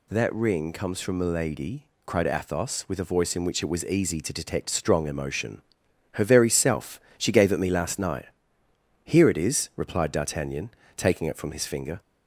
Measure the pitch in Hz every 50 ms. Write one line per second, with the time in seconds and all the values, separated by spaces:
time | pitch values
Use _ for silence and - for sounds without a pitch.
0 | _ _ 95 110 117 - - 110 117 113 95 80 78 80 82 - 104 90 92 -
1 | - - 92 90 90 87 85 82 82 80 73 69 69 80 120 147 _ _ _ _
2 | _ - - 87 85 71 - 76 - - - 76 110 - - - - - 95 90
3 | 90 - 90 87 87 - - 87 87 87 - - - 73 85 82 - - 92 98
4 | 95 85 85 78 - - - - 82 - - 80 - - - - - - 98 82
5 | 80 76 69 71 69 69 - - - 55 50 - _ _ _ _ _ _ _ _
6 | _ _ - - 107 101 127 123 117 117 - - - 143 107 67 - - - -
7 | _ - - _ - - 101 110 101 95 98 78 92 90 90 87 82 - - -
8 | 98 87 71 62 - - _ _ _ _ _ _ _ _ _ _ _ _ _ _
9 | _ - - 165 170 117 - 78 82 110 147 - - - _ - 78 - - 92
10 | 80 76 - 80 73 - - 82 73 69 67 73 95 120 - _ _ - _ -
11 | - 95 85 - 82 78 - - - 76 73 - - - - 69 67 67 85 101
12 | _ _ _ _ _